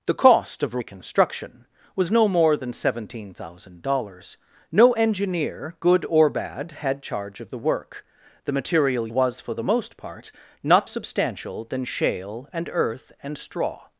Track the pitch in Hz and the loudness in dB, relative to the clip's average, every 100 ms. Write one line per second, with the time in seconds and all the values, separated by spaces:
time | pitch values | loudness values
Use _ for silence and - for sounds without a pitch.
0 | - 160 262 147 98 - 135 120 - 95 | 0 6 6 6 2 -4 -4 -4 -8 -10
1 | - - 180 - - - _ _ _ - | -2 2 2 0 -10 -14 _ _ _ -4
2 | 175 226 214 180 160 147 123 120 139 117 | 0 2 2 4 2 2 -2 0 0 -2
3 | 107 117 101 90 87 87 98 87 131 135 | -8 -10 -10 -12 -14 -14 -18 -10 -4 -2
4 | 104 90 - - _ _ _ 175 247 226 | -4 -12 -16 -16 _ _ _ 6 6 6
5 | 226 190 190 175 123 90 143 - 175 180 | 2 2 -2 -2 -4 -4 -12 0 4 4
6 | - 156 156 123 92 92 170 - 143 143 | 4 4 6 4 -6 -8 -10 -4 -4 -2
7 | - 113 101 101 110 120 135 120 - - | -4 -6 -6 -10 -10 -4 0 -2 -4 -18
8 | _ _ _ _ - 135 - 165 139 127 | _ _ _ _ -4 -2 2 2 2 0
9 | 113 113 127 117 - 110 120 240 - - | 0 2 0 0 -6 -4 0 0 -2 -12
10 | 90 92 - - - _ 143 180 208 226 | -12 -12 -16 -20 -20 _ 4 4 4 -6
11 | - - 147 98 104 95 113 131 127 - | -4 -2 -2 -2 -8 -8 -6 -6 -4 0
12 | 147 95 95 113 139 170 170 175 127 127 | 0 0 -6 -10 -8 -8 -4 -2 -2 -2
13 | - - 143 151 - 175 120 - - | -14 -14 -10 -8 -8 -4 -4 -4 -18